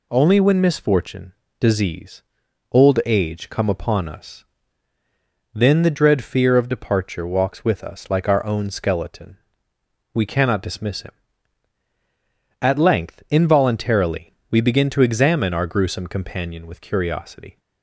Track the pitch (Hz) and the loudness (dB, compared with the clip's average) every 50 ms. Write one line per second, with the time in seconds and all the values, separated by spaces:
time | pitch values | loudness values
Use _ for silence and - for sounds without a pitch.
0 | _ _ 120 127 143 170 196 202 190 196 196 185 185 180 - - _ - 98 90 | _ _ 0 2 4 4 4 4 4 2 2 2 2 0 0 -2 _ 0 0 0
1 | - - - 95 92 92 _ _ _ _ _ _ - 113 107 107 104 90 80 80 | 0 -4 -16 -16 -18 -18 _ _ _ _ _ _ 2 2 2 2 -2 -4 -4 -8
2 | - - - - _ _ _ _ _ _ _ _ _ _ - 127 135 143 131 120 | -14 -20 -20 -20 _ _ _ _ _ _ _ _ _ _ 4 6 6 6 6 2
3 | - 120 113 101 87 80 82 - - - - - 110 104 95 - - - 110 98 | 0 0 0 0 0 -2 -4 -12 -14 -10 -6 -2 -2 -2 -2 -2 -2 -2 -2 -2
4 | 87 80 76 - - - - - _ _ _ _ _ _ _ _ _ _ _ _ | -4 -6 -10 -14 -18 -20 -20 -20 _ _ _ _ _ _ _ _ _ _ _ _
5 | _ _ _ _ _ _ _ _ _ _ _ 107 117 135 151 165 170 170 147 - | _ _ _ _ _ _ _ _ _ _ _ 2 2 4 4 4 2 0 2 4
6 | 151 147 151 139 - - - 127 127 127 127 123 120 123 127 - - - 104 95 | 4 4 4 2 -2 -4 -2 0 2 4 2 2 0 0 -8 -10 -4 -2 -2 -2
7 | 92 - - - 85 87 90 95 95 92 - - - 113 104 - - - 95 - | -2 -6 -10 -10 -8 -2 0 0 0 -2 -4 -4 -2 -2 -2 -2 -6 -14 -14 -16
8 | - - 98 95 - - 98 98 - 104 104 104 101 98 - - - 104 92 85 | -6 -4 -4 -2 0 0 0 0 0 -4 -4 -4 -4 -6 -8 -6 -2 -2 -2 -2
9 | 82 - - - 92 92 95 _ _ _ _ _ _ _ _ _ _ _ _ _ | -4 -8 -12 -20 -20 -20 -20 _ _ _ _ _ _ _ _ _ _ _ _ _
10 | _ _ _ 113 107 - - 135 139 127 113 98 - 98 - - 107 104 92 - | _ _ _ -4 -4 -2 0 0 2 2 0 -2 -4 -10 -10 -8 -8 -8 -8 -8
11 | - - _ _ _ _ _ _ _ _ _ _ _ _ _ _ _ _ _ _ | -14 -16 _ _ _ _ _ _ _ _ _ _ _ _ _ _ _ _ _ _
12 | _ _ _ _ _ _ _ _ _ _ _ _ 131 131 139 139 160 185 147 95 | _ _ _ _ _ _ _ _ _ _ _ _ -2 0 2 2 2 2 2 0
13 | 82 - _ _ - _ 147 156 170 156 156 147 135 127 113 104 - - 117 104 | -4 -8 _ _ -6 _ 2 2 4 4 4 4 4 2 0 -2 -2 0 0 0
14 | 92 85 80 80 - _ _ _ _ _ 110 117 113 120 117 139 139 139 - 139 | 0 0 -4 -8 -12 _ _ _ _ _ 0 2 2 2 0 0 -2 0 2 2
15 | 131 120 117 107 131 151 170 151 107 90 87 85 87 85 - 104 95 92 - - | 2 2 2 2 2 2 2 0 -2 -2 -2 -4 -4 -2 0 -2 -2 -2 -2 -8
16 | 90 85 - 98 92 - - 95 87 85 85 82 82 82 85 _ - - - 98 | -8 -6 -6 -6 -8 -6 -8 -8 -8 -8 -10 -12 -14 -14 -16 _ -10 -6 -4 -4
17 | 90 85 80 - - - - - 50 - _ _ _ _ _ _ | -2 -2 -4 -6 -10 -14 -20 -20 -20 -20 _ _ _ _ _ _